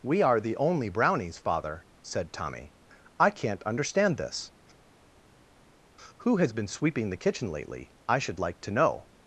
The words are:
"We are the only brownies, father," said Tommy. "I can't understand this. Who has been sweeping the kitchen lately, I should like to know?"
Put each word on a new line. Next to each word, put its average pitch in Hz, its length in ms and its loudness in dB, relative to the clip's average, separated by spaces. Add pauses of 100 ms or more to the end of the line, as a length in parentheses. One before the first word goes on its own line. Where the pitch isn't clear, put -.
"We 170 200 2
are 123 180 6
the 113 160 -2
only 143 320 0
brownies, 110 480 0
father," 80 480 -4 (160)
said 90 320 -6
Tommy. 67 400 -10 (460)
"I 180 100 6
can't 107 380 -4
understand 143 500 0
this. - 340 -8 (1700)
Who 240 180 4
has 156 160 2
been 107 160 -4
sweeping 135 400 0
the 92 120 -6
kitchen - 300 0
lately, 65 400 -10 (160)
I 120 100 4
should 98 220 -4
like 87 220 -4
to 101 100 -8
know?" 107 360 0 (180)